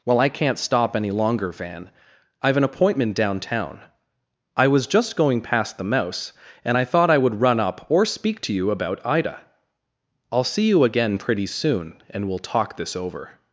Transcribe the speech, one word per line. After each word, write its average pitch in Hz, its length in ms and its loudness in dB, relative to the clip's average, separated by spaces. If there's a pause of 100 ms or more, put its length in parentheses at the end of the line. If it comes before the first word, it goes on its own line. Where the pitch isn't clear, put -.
Well, 123 140 4
I 135 100 4
can't 139 280 0
stop 120 380 0
any 107 160 0
longer, 107 400 0
Van; 87 400 -12 (500)
I've 135 160 2
an 139 60 4
appointment 135 520 0
downtown. 101 680 -2 (760)
I 131 100 4
was 139 200 4
just 226 280 0
going 135 260 2
past 113 360 -2
the 98 60 -8
mouse 98 500 -4 (320)
and 120 120 0
I 127 100 2
thought 170 260 2
I 151 60 6
would 120 240 2
run 123 180 4
up 95 300 -2
or 180 160 4
speak - 380 -4
to 110 100 -4
you 95 180 0
about 92 340 -4
Ida. 127 360 -4 (880)
I'll 123 120 2
see 214 240 0
you 190 160 6
again 113 360 2
pretty 101 280 -2
soon 92 640 -4
and 98 180 -6
we'll 95 120 -4
talk - 380 -4
this - 180 -8
over." 87 440 -10 (140)